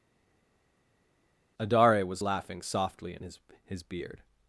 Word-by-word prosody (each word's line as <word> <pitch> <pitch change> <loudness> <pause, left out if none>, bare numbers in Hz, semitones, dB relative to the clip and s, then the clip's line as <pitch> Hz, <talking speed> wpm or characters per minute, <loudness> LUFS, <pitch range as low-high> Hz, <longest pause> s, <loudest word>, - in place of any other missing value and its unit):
Adare 110 -3 +5
was 95 +2 -7
laughing 95 -3 -4
softly 95 -3 -4
in - - -15
his 90 -2 -15 0.2
his 95 -3 -11
beard. 90 0 -11
95 Hz, 105 wpm, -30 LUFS, 90-105 Hz, 0.2 s, Adare